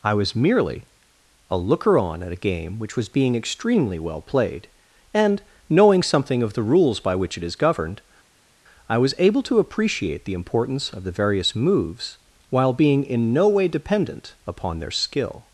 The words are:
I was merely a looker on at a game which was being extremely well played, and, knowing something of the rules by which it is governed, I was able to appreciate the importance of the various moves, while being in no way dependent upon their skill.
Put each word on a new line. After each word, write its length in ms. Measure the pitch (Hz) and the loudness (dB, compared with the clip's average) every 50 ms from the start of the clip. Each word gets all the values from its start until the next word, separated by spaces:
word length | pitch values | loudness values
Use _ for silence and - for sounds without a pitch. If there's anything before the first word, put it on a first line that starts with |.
| - | 0
I 120 | 107 107 | 0 0
was 200 | 104 101 95 - | 0 0 -2 0
merely 500 | 107 127 180 247 226 117 76 - - - _ _ _ _ _ _ _ _ _ _ _ _ _ | 0 2 2 2 2 0 -2 -4 -10 -12 _ _ _ _ _ _ _ _ _ _ _ _ _
a 60 | 92 | -4
looker 400 | 90 87 98 156 - - 220 190 135 | -4 0 0 0 0 2 2 2 2
on 240 | 101 85 80 87 92 | 2 0 -6 -8 -8
at 80 | 90 | -10
a 160 | 87 90 - | -10 -4 -2
game 320 | 104 90 85 80 85 95 113 | -2 -2 -2 -6 -8 -8 -10
which 160 | 110 104 - | -10 -6 -6
was 120 | 131 110 | -6 -6
being 280 | - - 139 135 127 120 | -2 -2 0 0 0 0
extremely 640 | 117 - - - - - 226 247 214 139 101 90 80 | -2 -4 -6 -10 -6 -2 0 2 2 2 0 -2 -6
well 220 | 80 82 78 80 | -6 -6 -8 -8
played, 460 | - - - 135 113 90 - - - - _ _ _ _ _ _ _ _ - | -8 -2 0 0 0 0 -4 -10 -14 -18 _ _ _ _ _ _ _ _ 0
and, 300 | 214 214 208 202 202 - - _ _ _ - | 0 2 2 0 0 -4 -14 _ _ _ 2
knowing 320 | 160 180 208 208 196 185 | 4 6 8 8 6 4
something 400 | 165 - - 147 135 - 131 120 | 2 2 0 0 0 0 -2 -2
of 120 | 120 107 107 | -2 -2 -2
the 100 | 123 110 | -4 0
rules 360 | 107 139 185 180 139 104 - | 2 4 4 4 4 2 0
by 140 | - 98 92 | -2 -2 0
which 240 | 95 92 85 - | 0 -2 -4 -4
it 60 | - 85 | -8 -8
is 120 | 85 - | -8 -4
governed, 460 | - 147 160 165 - 80 82 101 - _ _ _ _ _ _ _ _ _ _ _ _ _ - _ _ _ | 0 0 0 0 0 -4 -6 -8 -12 _ _ _ _ _ _ _ _ _ _ _ _ _ -20 _ _ _
I 120 | - 113 120 | -2 0 2
was 160 | 127 139 - | 2 0 2
able 240 | - 175 196 214 277 | 2 2 4 4 2
to 160 | 247 - 247 220 | 0 2 2 2
appreciate 680 | - - - - 135 110 - - 101 85 71 - - | 2 2 -2 -2 -2 0 0 -2 -4 -4 -4 -6 -6
the 80 | - 95 | -6 -6
importance 580 | 87 90 - - 113 120 139 131 135 - - | -6 -6 -2 -2 -2 0 0 -4 -6 -6 -8
of 120 | - 98 92 | -10 -8 -8
the 80 | 92 | -6
various 420 | 87 - 104 104 101 98 87 - - | -2 0 0 0 0 0 0 -2 -2
moves, 640 | 107 123 175 202 139 87 80 90 - - - - _ _ _ _ _ _ _ | 0 0 2 2 2 0 -4 -8 -10 -14 -14 -16 _ _ _ _ _ _ _
while 240 | 131 127 131 131 123 | 0 2 2 2 4
being 300 | 123 151 147 139 139 139 | 4 4 4 4 2 0
in 280 | - 127 120 117 113 | 0 -2 0 0 2
no 160 | 120 151 190 208 | 2 4 4 4
way 200 | 202 196 190 175 | 4 2 0 0
dependent 680 | 160 151 - - 202 214 160 90 - - - - - _ _ | -2 -4 -2 0 0 0 0 -2 -6 -14 -16 -20 -20 _ _
upon 340 | - 85 - - 92 82 82 | -12 -10 -6 -6 -6 -6 -6
their 100 | 78 - | -8 -6
skill. 520 | - - - - - 131 120 - - - - _ | -4 -6 -6 -4 -2 -4 -4 -4 -6 -14 -18 _